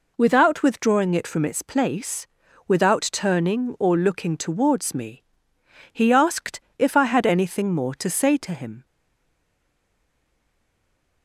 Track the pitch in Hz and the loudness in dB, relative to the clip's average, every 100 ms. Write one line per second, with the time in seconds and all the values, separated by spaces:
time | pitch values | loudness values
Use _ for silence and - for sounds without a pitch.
0 | _ - 233 254 320 302 285 - 226 208 | _ 0 2 6 4 4 0 0 0 2
1 | 185 175 - 170 151 - - 277 220 156 | 2 -2 -2 -4 -4 -6 -6 -2 -2 -4
2 | - - - _ _ _ - 180 190 214 | -8 -12 -14 _ _ _ -2 2 4 2
3 | - - 208 180 170 220 247 - 185 170 | -2 -4 0 0 0 -2 -4 -2 0 2
4 | 185 180 175 156 - 165 285 262 - 135 | 0 -2 -6 -4 -6 0 0 0 -2 -8
5 | 113 127 _ _ _ _ _ - - - | -10 -14 _ _ _ _ _ -20 -20 0
6 | 226 254 330 - - - _ - 277 285 | 4 4 2 -2 -10 -16 _ -2 2 2
7 | 262 247 226 175 185 - 202 170 127 139 | 2 2 2 0 -2 -4 -2 -2 -4 -6
8 | 190 - 269 294 - 147 120 110 _ _ | -6 0 0 0 -4 -10 -10 -14 _ _
9 | _ _ _ _ _ _ _ _ _ _ | _ _ _ _ _ _ _ _ _ _
10 | _ _ _ _ _ _ _ _ _ _ | _ _ _ _ _ _ _ _ _ _
11 | _ _ | _ _